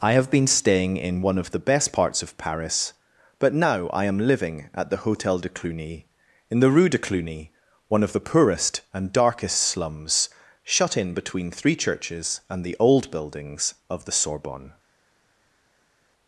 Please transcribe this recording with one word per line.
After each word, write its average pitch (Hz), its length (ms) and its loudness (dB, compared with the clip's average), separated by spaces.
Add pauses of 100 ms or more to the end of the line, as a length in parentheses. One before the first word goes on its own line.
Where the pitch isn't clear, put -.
"I 107 100 4
have 131 180 4
been 135 160 6
staying 92 500 4
in 90 240 -2
one 95 160 2
of 87 140 -4
the 90 80 -2
best 139 320 0
parts - 320 0
of - 160 -14
Paris, 80 540 -4 (440)
but 135 160 2
now 139 360 0
I 98 160 0
am 98 120 0
living 95 560 0
at 90 160 -4
the - 160 -4
Hotel 101 320 0
de 87 100 -6
Cluny, 82 600 -10 (420)
in 117 100 0
the 131 120 6
Rue 175 180 6
de 127 80 2
Cluny, 80 540 -4 (360)
one 107 140 2
of 101 100 0
the - 160 -4
poorest 123 540 2 (120)
and 95 200 -6
darkest 120 480 0
slums, 78 680 -2 (340)
shut - 340 0
in 92 160 -2
between 87 380 -6
three - 240 0
churches - 760 -4
and 90 160 -6
the 87 140 -6
old 127 320 4
buildings 73 640 -6 (160)
of 87 140 -8
the - 60 -8
Sorbonne. 69 640 -4 (1500)